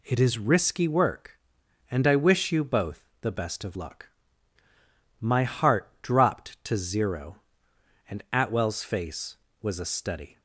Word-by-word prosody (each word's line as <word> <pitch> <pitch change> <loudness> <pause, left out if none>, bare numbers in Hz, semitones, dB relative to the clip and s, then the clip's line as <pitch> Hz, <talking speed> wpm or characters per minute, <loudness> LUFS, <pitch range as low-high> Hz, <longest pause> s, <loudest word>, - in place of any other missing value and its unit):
It 125 -2 -2
is 125 -2 +3
risky 170 - +3
work 170 +2 0 0.6
and 130 +3 +2
I 145 - +7
wish 185 +6 +4
you 160 -2 +2
both 115 - -2 0.2
the - - -2
best - - -7
of - - -9
luck." - - -12 1.1
My 125 +3 +2
heart 140 -3 +2
dropped 125 0 +2
to 115 - -1
zero 90 -5 -3 0.7
and 100 0 -10
Atwell's 115 -4 +1
face 85 -3 -6 0.3
was 100 -4 -4
a 90 - -7
study. - - -5
125 Hz, 140 wpm, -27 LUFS, 105-145 Hz, 1.1 s, I